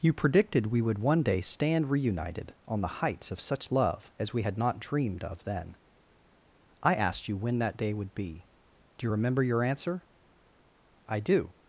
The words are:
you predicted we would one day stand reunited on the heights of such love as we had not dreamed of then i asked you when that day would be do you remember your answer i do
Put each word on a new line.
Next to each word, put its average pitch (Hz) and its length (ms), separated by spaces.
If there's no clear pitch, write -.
you 165 120
predicted 147 520
we 117 160
would 113 160
one 143 240
day 98 200
stand 156 500
reunited 92 640
on 107 160
the 90 200
heights 101 280
of 98 100
such - 320
love 123 460
as 107 160
we 120 80
had 101 180
not 117 220
dreamed 107 460
of 90 180
then 87 320
i 175 140
asked 98 320
you 104 80
when 117 240
that 113 160
day 107 160
would 104 220
be 90 320
do 117 100
you 110 40
remember 123 340
your 120 200
answer 139 400
i 107 140
do 104 320